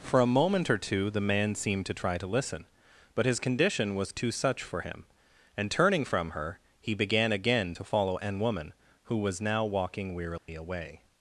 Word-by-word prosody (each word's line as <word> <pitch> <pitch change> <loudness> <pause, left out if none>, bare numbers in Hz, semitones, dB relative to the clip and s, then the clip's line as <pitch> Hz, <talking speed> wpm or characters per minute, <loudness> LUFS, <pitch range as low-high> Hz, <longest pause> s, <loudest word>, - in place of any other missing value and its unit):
For 130 - +4
a 125 - +7
moment 165 +9 +4
or - - +5
two 100 +1 -1
the 105 -1 -2
man 100 +1 +2
seemed 100 -3 -1
to - - -3
try 90 -5 -2
to 95 - -7
listen, 95 - -2 0.5
but - - +2
his 125 -3 +3
condition 125 - +2
was 100 0 -2
too 120 +4 -2
such 100 - 0
for - - -5
him; - - -9 0.5
and, 105 0 -2
turning 180 - +5
from 90 -9 -1
her, 80 0 -7 0.2
he 110 - -2
began 110 +2 +3
again 100 -3 +2
to 90 - -10
follow 95 -2 +1
an 100 -1 -5
woman, 105 -9 -2 0.3
who 115 - -2
was 100 -3 -1
now 110 +1 +1
walking 95 -2 -3
wearily 85 -1 -8
away. 85 +1 -9
100 Hz, 200 wpm, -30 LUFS, 95-115 Hz, 0.5 s, a